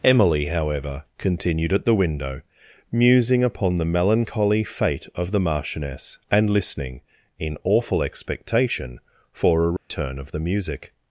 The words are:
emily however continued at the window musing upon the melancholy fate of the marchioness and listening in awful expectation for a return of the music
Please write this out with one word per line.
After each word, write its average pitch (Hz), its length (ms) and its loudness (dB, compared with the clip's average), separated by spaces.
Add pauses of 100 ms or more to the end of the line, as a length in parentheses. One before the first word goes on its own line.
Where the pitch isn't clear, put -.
emily 95 420 4
however 73 580 -2 (140)
continued 82 560 0
at 98 120 0
the 117 100 4
window 71 460 -2 (500)
musing 123 520 4
upon 101 320 0
the 85 100 0
melancholy 104 760 2
fate 80 520 -2
of 90 160 -2
the 101 80 0
marchioness 76 800 -4 (120)
and 107 200 2
listening 71 520 -2 (360)
in 78 260 -4
awful 101 380 2
expectation 73 1000 -4 (320)
for 82 320 2
a 85 80 2
return 69 480 -6
of 65 120 -12
the 82 80 -6
music 85 540 -4 (160)